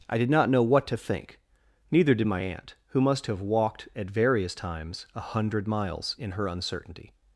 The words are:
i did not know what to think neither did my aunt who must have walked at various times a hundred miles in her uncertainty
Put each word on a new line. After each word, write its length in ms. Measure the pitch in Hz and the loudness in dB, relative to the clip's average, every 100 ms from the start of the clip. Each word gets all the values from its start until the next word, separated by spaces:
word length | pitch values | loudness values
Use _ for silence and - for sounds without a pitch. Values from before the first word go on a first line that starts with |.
| - | -2
i 80 | 117 | 0
did 120 | 120 | 4
not 200 | 156 117 | 4 6
know 140 | 131 | 4
what 240 | 117 139 - | 6 4 2
to 100 | 113 | -6
think 420 | - 98 - - _ _ _ _ _ | -2 -4 -6 -20 _ _ _ _ _
neither 240 | 156 151 | 4 6
did 120 | 113 110 | 4 2
my 140 | 92 | 0
aunt 380 | 95 85 - - _ | -4 -8 -14 -20 _
who 120 | 135 | 0
must 260 | 131 135 - | 2 0 -4
have 140 | 98 | -6
walked 480 | 101 110 110 - - 127 | 0 0 0 -4 -14 -10
at 120 | 95 | -6
various 460 | 104 123 120 90 | 0 2 2 -2
times 520 | - 90 82 80 - - 123 | -6 -8 -6 -8 -12 -12 -12
a 180 | - | -4
hundred 320 | 117 107 107 101 | -2 0 -2 -2
miles 480 | 107 98 78 - - | -2 -2 -4 -8 -8
in 140 | 104 | -8
her 140 | 95 98 | -4 -4
uncertainty 680 | 87 - 90 - 82 80 _ _ | -4 -6 -8 -10 -18 -18 _ _